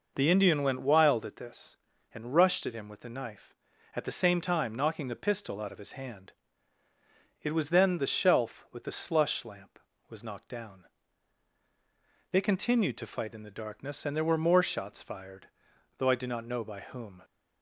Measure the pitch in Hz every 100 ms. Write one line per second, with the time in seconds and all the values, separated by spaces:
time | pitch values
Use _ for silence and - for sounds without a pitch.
0 | _ - 143 190 196 147 139 131 135 156
1 | 156 120 110 - 120 - - - _ _
2 | _ 113 117 147 180 - 131 113 104 104
3 | 120 123 123 104 - _ _ _ _ -
4 | - - 180 175 175 175 120 113 151 -
5 | 135 117 - 202 - 101 104 101 101 -
6 | 135 101 95 _ _ _ _ _ _ _
7 | _ _ _ _ 151 160 147 175 190 175
8 | 139 - 185 147 117 - - 120 - -
9 | - 160 147 - 110 101 95 - _ _
10 | _ 110 113 101 _ 120 113 95 _ _
11 | _ _ _ _ _ _ _ _ _ _
12 | _ _ _ 190 196 190 - 240 175 110
13 | 113 - 110 107 107 101 107 104 135 143
14 | 147 151 160 160 165 180 175 - 101 -
15 | - 98 95 95 - _ _ _ _ _
16 | 131 127 123 120 117 123 107 101 - 127
17 | 110 92 - _ _ _